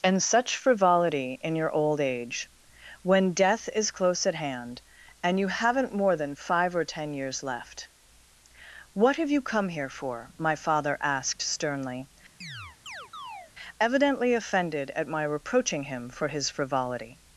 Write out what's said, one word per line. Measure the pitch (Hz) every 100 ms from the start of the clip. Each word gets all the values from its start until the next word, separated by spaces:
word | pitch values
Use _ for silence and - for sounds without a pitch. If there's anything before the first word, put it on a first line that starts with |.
And | 185 190
such | - 226 254 -
frivolity | 262 220 185 175 170 147 127 131
in | 165
your | 160 160
old | 156 151 147
age, | 135 123 120 - - - - - - -
when | 180 190 190
death | 170 190 220 -
is | 220 214
close | - 185 180
at | 196
hand, | 160 147 127 120 123 - - - -
and | 180 190
you | 196
haven't | - 226 254 254
more | 202 196
than | 165 143
five | 143 - 175 180
or | 175
ten | 151 - 151
years | 139 135 131
left!" | 135 120 - - - _ _ - _ _ _ - - - -
"What | 196 240 294
have | 302
you | 285
come | 254 220 196
here | 160 135
for?" | - 135 117 117 -
my | 160
father | 151 - 151 147 139
asked | 147 139 131 -
sternly, | - - 156 139 131 127 131 - - _ 165 1077 1077 960 - - - 1077 988 831 679 - - -
evidently | 226 262 285 269 247 233
offended | - 190 175 151 135
at | - 147
my | 156
reproaching | 151 147 - 254 247 -
him | 139 127 120
for | - 151
his | 147 135
frivolity. | - 135 135 127 120 113 127 -